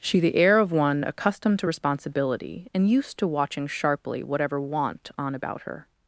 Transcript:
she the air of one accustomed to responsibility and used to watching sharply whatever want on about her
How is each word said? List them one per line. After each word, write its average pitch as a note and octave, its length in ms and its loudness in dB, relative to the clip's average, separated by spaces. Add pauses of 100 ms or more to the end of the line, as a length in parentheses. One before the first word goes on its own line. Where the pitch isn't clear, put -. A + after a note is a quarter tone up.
she - 160 2
the E3 160 2
air F#3+ 220 6
of G#3 140 4
one C#3+ 320 2
accustomed G3+ 560 0
to F#3+ 80 -2
responsibility C#3 1080 -4
and F#3+ 160 4
used C4 280 0
to G3+ 100 0
watching C#3+ 400 -2
sharply C#3 560 -2
whatever C#3+ 360 -2
want C#3+ 580 -4
on C#3 180 -4
about - 280 -8
her - 260 -12 (180)